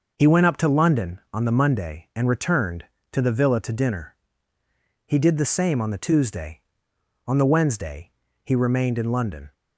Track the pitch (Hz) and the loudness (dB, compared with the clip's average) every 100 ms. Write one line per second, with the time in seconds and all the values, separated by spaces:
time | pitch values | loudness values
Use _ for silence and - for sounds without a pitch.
0 | _ _ 147 170 175 143 156 143 170 131 | _ _ 4 6 4 2 0 4 4 2
1 | 87 90 _ 107 117 120 143 113 82 80 | -2 -8 _ -4 0 2 2 0 -4 -10
2 | _ - 123 123 - 165 95 85 - _ | _ -2 0 0 0 -2 -2 -6 -14 _
3 | _ - 127 113 143 120 - 113 131 92 | _ -2 0 2 2 0 -2 -4 -2 -4
4 | 76 _ _ _ _ _ _ _ _ _ | -10 _ _ _ _ _ _ _ _ _
5 | _ 147 165 151 147 - 180 135 110 104 | _ 2 2 2 -2 0 -2 -2 -2 -6
6 | - 156 123 95 76 78 _ _ _ _ | 0 0 0 -6 -12 -14 _ _ _ _
7 | _ _ - 139 135 160 156 107 82 73 | _ _ -4 0 2 2 0 -2 -8 -10
8 | - _ _ _ - 127 123 127 127 120 | -16 _ _ _ -2 0 0 0 -2 -2
9 | 113 123 113 76 69 _ _ | -2 -2 -4 -8 -16 _ _